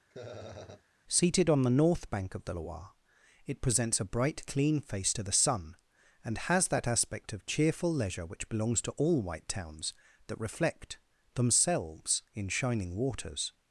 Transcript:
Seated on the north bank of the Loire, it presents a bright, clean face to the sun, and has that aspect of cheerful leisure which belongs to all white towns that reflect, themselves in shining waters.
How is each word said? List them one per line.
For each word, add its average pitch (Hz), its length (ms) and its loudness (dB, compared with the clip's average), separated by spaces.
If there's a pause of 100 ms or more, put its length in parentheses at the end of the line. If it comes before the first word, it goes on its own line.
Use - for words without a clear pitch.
(1080)
Seated 175 400 4
on 143 140 6
the 123 80 6
north 151 400 4
bank 95 240 -4
of 95 100 -10
the 95 100 -6
Loire, 82 420 -8 (520)
it 139 140 -6
presents 117 400 2
a 110 60 -2
bright, 131 400 -2
clean 147 340 2
face - 340 -4
to 110 120 -4
the 95 80 -4
sun, 87 440 0 (480)
and 110 140 -4
has 185 300 2
that - 180 0
aspect - 480 -2
of 98 140 -12
cheerful 160 440 2
leisure 98 340 -2
which - 220 -10
belongs 110 340 0
to 117 100 -6
all 151 280 2
white 85 280 -6
towns 78 460 -8 (340)
that 107 120 -8
reflect, - 600 -4 (340)
themselves 120 880 2 (120)
in 101 140 -6
shining 101 480 -2
waters. - 560 -4 (200)